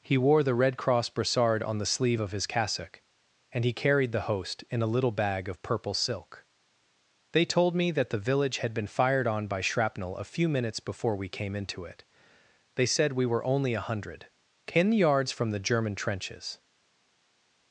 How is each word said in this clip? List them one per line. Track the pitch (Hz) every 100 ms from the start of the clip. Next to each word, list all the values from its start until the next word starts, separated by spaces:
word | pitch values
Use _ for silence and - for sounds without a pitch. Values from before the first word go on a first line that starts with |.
He | - 135
wore | 131 156
the | 135
Red | 120 131 127
Cross | - 120 117
brassard | - 107 - 117 110
on | 107 107
the |
sleeve | 101 - 123 117
of | 101
his | 101 -
cassock | 117 107 - 82 - _ _ _ _ _
and | 123
he | 120
carried | 113 143 143 127
the | 110
Host | 95 101 87 - -
in | 120
a | 113
little | 120 127
bag | 107 104 95 92
of | 90
purple | - 113 -
silk. | 98 - 101 - - _ _ _ _ _ _ _ _ _
They | 160
told | 170 175 175
me | 175 175
that | 147 127
the | 107
village | 104 139 139 -
had | 120
been | 110 104
fired | - 131 135 117
on | 107 104
by | 95
shrapnel | 92 - 110 - 92 95
a |
few | 117 - 165
minutes | 139 113 -
before | - 101 120 101
we | 98
came | - 104
into | 101 98 -
it. | 82 - _ _ _ _ _ _ _
They | - 123
said | - 151
we | 127 123
were | 117
only | 117 139 135
a | 110
hundred[?] | - 107 92 80 - _ _ _ -
ten | 165 196
yards | 226 165 139 131
from | - 113
the | 104
German | 95 117 110
trenches. | 98 - 95 - 92 - - _ _ _ _ _ _ _ _ _ _ _